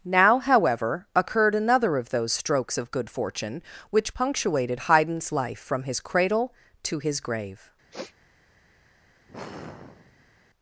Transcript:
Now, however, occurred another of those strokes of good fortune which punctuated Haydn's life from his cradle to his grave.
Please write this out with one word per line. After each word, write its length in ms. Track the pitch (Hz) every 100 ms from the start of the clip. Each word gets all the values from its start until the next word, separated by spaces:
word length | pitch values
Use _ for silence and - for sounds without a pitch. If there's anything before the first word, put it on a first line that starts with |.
Now, 360 | 180 185 196 254
however, 640 | 254 247 156 117 113 160 -
occurred 380 | 180 180 226 214
another 420 | 208 220 254 226
of 140 | 139 117
those 240 | 123 117
strokes 440 | - - 143 120 -
of 120 | 120
good 180 | 135
fortune 580 | 117 - 104 - 107 143 - - -
which 240 | 214 214
punctuated 680 | - 254 277 208 147 123 123
Haydn's 520 | - 160 156 165 -
life 280 | 151 120 104
from 240 | - 131
his 180 | 131 123
cradle 520 | - 185 185 214 247 _ _ _
to 140 | - 156
his 240 | 151 143
grave. 500 | - 113 101 95 _ _ _ - - _ _ _ _ _ _ _ _ _ _ _ _ - 50 50 50 - - - _ _ _ _ _ _